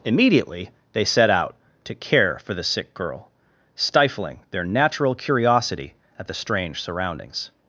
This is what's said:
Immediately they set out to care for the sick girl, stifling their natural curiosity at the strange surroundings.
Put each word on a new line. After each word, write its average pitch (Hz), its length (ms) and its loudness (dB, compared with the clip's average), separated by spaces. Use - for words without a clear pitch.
Immediately 117 680 2
they 107 120 0
set 113 240 4
out 87 260 2
to - 100 -12
care 101 500 2
for 107 100 -8
the 87 100 -6
sick - 300 -4
girl, 78 360 -8
stifling 104 640 0
their 92 140 -4
natural 131 500 0
curiosity 120 800 0
at 104 100 -14
the - 80 -10
strange 92 480 -4
surroundings. 87 720 -8